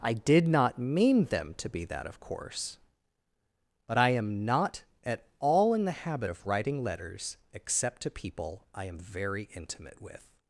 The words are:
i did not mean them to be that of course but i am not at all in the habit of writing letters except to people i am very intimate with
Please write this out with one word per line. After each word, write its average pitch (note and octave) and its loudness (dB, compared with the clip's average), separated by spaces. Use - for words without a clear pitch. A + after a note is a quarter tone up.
i A#2 -2
did D3+ 6
not C#3+ 4
mean F#3 4
them D#2 -2
to - -8
be E2+ -4
that D2 -8
of - -12
course - -10
but A2+ 0
i B2 8
am G#2 0
not C3+ 0
at A#2 -4
all F#3 4
in G#3+ 2
the F3+ 0
habit C3 -4
of F2 -8
writing A#2 -2
letters F2+ -8
except - -4
to - -4
people F2 -10
i G2 -8
am F2 -10
very G2 -6
intimate - -14
with - -18